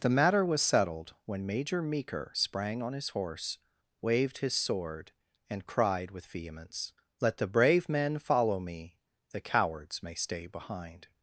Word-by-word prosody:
The 125 - +3
matter 175 +10 +6
was 160 -5 +3
settled 85 -1 +3
when 95 -2 -5
Major 140 - -2
Meeker 150 -3 -4
sprang 105 +4 0
on 120 +2 -4
his 140 +1 -4
horse, 90 -5 -4 0.4
waved 125 +4 +2
his 135 -2 -2
sword, 80 -9 -1 0.4
and 100 -3 -7
cried 95 -5 +1
with 90 -2 -12
vehemence: 85 -2 -8 0.3
'Let - - +1
the - - -1
brave 160 - +6
men 145 0 +1
follow 110 -8 +3
me, 85 -1 -11 0.3
the - - -7
cowards 80 -2 0
may 85 0 -11
stay 85 +1 -4
behind.' 90 -2 -11
100 Hz, 155 wpm, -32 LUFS, 85-135 Hz, 0.4 s, matter